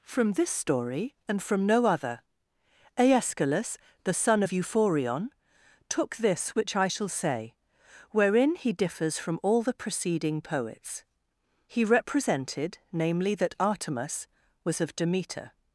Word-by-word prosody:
From 230 -5 0
this 340 - +1
story 130 - -2
and 210 -3 -1
from 195 -1 0
no 230 +3 +5
other 135 - 0 0.8
AEschylus 230 - +3 0.3
the 185 - 0
son 215 +4 +4
of 190 -1 0
Euphorion 185 - +1 0.6
took 320 -2 -1
this 220 -7 0
which 220 -1 0
I 190 -1 +4
shall 200 +3 -2
say, 125 -10 -3 0.6
wherein 220 +8 +5
he 250 -10 -1
differs 165 -6 -1
from 165 -1 -4
all 225 +4 +3
the 255 - 0
preceding 165 -9 -2
poets; 130 -9 -6 0.6
he 235 -2 0
represented 180 - +1
namely 170 +4 0
that 180 -3 -1
Artemis 165 - -2 0.4
was 165 0 -1
of 160 - -2
Demeter. 175 +1 -3
190 Hz, 130 wpm, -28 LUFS, 160-220 Hz, 0.8 s, no